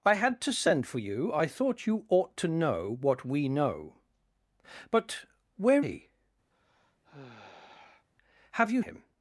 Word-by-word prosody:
I 205 +1 +7
had 245 +3 +1
to 280 - 0
send 140 - +3
for - - -7
you 100 -4 -3
I 155 +1 +2
thought 250 - -2
you 220 -1 -1
ought 185 0 +3
to 180 - -1
know 160 -7 -1
what 135 -2 +1
we 140 +1 -1
know." 130 - -2 0.9
"But 230 0 0 0.3
where 265 +8 +5
he? - - -7 2.4
Have 230 -1 +2
you 245 0 +1
him?" - - -8
180 Hz, 135 wpm, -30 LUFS, -, 2.4 s, I